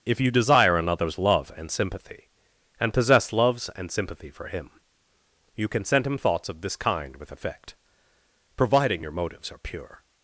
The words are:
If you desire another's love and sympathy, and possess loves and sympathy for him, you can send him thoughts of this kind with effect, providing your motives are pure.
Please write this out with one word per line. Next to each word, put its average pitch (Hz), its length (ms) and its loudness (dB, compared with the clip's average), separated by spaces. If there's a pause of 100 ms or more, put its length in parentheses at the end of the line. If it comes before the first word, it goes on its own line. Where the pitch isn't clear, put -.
If 120 140 0
you 127 120 2
desire 117 460 6
another's 85 400 0
love 92 380 2
and 80 140 -12
sympathy, - 600 -6 (500)
and 113 140 -2
possess 123 380 4
loves 120 440 0
and 92 160 -8
sympathy - 400 -6
for - 160 -14
him, 82 240 -8 (840)
you 107 120 -4
can 104 180 -4
send 139 220 0
him 139 100 -4
thoughts 87 320 -2
of 80 120 -12
this 95 140 -4
kind 73 420 -4
with - 140 -16
effect, - 440 -12 (840)
providing 123 460 2
your 78 100 -10
motives 85 400 -6
are 85 60 -20
pure. - 460 -14 (200)